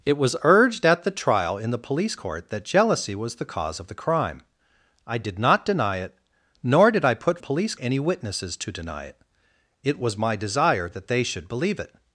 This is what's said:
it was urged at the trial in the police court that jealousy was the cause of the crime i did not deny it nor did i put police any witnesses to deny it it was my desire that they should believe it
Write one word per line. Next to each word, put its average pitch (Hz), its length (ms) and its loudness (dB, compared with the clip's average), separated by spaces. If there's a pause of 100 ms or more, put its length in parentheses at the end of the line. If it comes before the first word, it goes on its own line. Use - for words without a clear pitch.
it 143 120 2
was 135 260 2
urged 214 420 6
at 175 180 4
the 202 80 0
trial 98 460 0
in 110 140 -4
the 123 60 -2
police 160 380 -4
court 85 360 -8
that 104 160 -6
jealousy 185 500 2
was 113 200 -6
the - 100 -8
cause 80 340 -6
of 87 80 -12
the - 80 -14
crime 117 480 -2 (640)
i 117 100 -4
did 104 220 -6
not 147 260 4
deny 110 320 0
it 92 180 -8 (480)
nor 165 280 6
did 202 140 0
i 120 100 4
put 170 240 -2
police 175 420 -4
any 127 200 -2
witnesses 131 580 -4
to - 140 -8
deny 82 340 -10
it - 160 -18 (600)
it 143 160 -2
was 113 180 -2
my 110 180 0
desire 104 540 0
that - 180 -14
they 123 160 0
should 85 260 -8
believe 160 300 -4
it - 140 -12 (220)